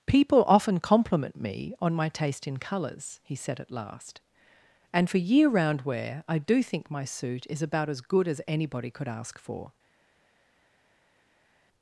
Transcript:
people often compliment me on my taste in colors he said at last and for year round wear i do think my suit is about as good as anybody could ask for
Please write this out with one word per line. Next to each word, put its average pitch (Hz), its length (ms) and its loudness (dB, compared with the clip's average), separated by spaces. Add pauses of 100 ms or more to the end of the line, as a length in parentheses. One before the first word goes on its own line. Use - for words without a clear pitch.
people 269 380 6
often 196 340 6
compliment 208 600 2
me 151 400 -6
on 170 140 0
my 160 160 0
taste 147 380 -4
in 135 100 -6
colors - 680 -8
he 147 120 -8
said - 240 -8
at 139 100 -14
last - 500 -12 (720)
and 175 160 2
for 185 120 -2
year 247 320 4
round 156 320 2
wear 123 480 -4
i 160 100 0
do 233 240 2
think - 260 -6
my 143 140 -6
suit 123 460 -6
is 143 120 -6
about 151 280 -2
as 139 100 -6
good 185 300 0
as 139 180 -4
anybody 139 440 -4
could 131 180 -8
ask 113 280 -10
for 104 360 -12 (2000)